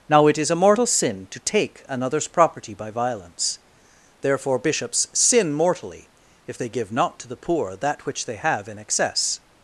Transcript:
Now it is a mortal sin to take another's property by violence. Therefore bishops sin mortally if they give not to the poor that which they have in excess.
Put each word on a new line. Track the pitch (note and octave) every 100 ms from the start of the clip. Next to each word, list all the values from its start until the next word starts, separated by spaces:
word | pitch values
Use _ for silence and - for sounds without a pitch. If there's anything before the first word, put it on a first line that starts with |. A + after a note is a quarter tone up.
| -
Now | D3+ D3+
it | D3+
is | D3+
a |
mortal | E3+ G3 G#3
sin | A#3+ - D3 F#2+ F#2+
to | -
take | - G#3+ D3+ - -
another's | C3 B2+ D3 -
property | - D#3+ - -
by | G2+ A2
violence. | A2 B2 A2+ F2 - - - _ _ _ _ _ _
Therefore | C#3 C3+ C#3 B2+
bishops | D#3 C#3+ B2 - -
sin | - - A#3+ F3
mortally | D3 F3 E3 G2 E2 - _ _ _ -
if | A#2
they | B2
give | A#2+ G2+
not | A#2 E3+ -
to | B2
the | A#2+
poor | - E3+ G2 F#2+
that | C#3+ D3 -
which | - -
they | G#2+
have | D#3 B2 G2+
in | G#2+
excess. | G#2+ - C#3 - - - _ _